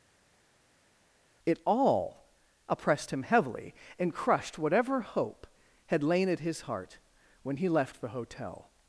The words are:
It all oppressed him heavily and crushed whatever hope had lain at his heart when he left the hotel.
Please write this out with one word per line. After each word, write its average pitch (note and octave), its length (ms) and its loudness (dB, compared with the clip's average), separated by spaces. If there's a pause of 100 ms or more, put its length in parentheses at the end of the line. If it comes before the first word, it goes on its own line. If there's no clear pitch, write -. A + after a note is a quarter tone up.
(1500)
It E3 200 2
all F3+ 600 2 (400)
oppressed - 440 0
him C3+ 120 -4
heavily E3+ 500 0 (240)
and F3 160 -2
crushed - 440 0
whatever A#3 440 0
hope - 460 -4 (400)
had D#3 160 2
lain F#3 260 2
at D#3+ 100 0
his D#3+ 220 -4
heart G2 380 -8 (440)
when C3+ 140 -4
he F3 140 0
left D3+ 320 2
the B2 80 -8
hotel. A2+ 600 -10 (180)